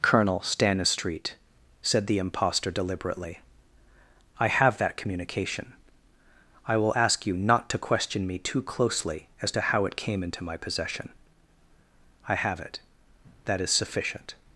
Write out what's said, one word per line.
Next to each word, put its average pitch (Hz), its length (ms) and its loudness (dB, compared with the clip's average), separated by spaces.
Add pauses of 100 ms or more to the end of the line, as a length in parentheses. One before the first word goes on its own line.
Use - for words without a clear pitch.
"Colonel 101 400 4
Stanistreet," - 920 0 (460)
said 104 260 0
the 107 100 2
impostor 92 540 0
deliberately, 90 680 -4 (1000)
"I 113 80 4
have 127 300 6
that - 200 0
communication. - 760 -4 (920)
I 110 100 2
will 107 180 4
ask 117 300 2
you 92 120 0
not 113 320 4
to 107 80 -2
question - 480 0
me 92 120 -4
too - 240 -2
closely - 680 -2 (140)
as 104 100 -2
to 107 120 0
how 104 240 2
it - 120 -4
came 101 260 -2
into 87 200 -6
my 82 140 -6
possession. - 540 -6 (1160)
I 104 60 2
have 95 260 -2
it: - 200 -12 (640)
that 95 160 0
is 90 100 -2
sufficient." - 640 -2 (200)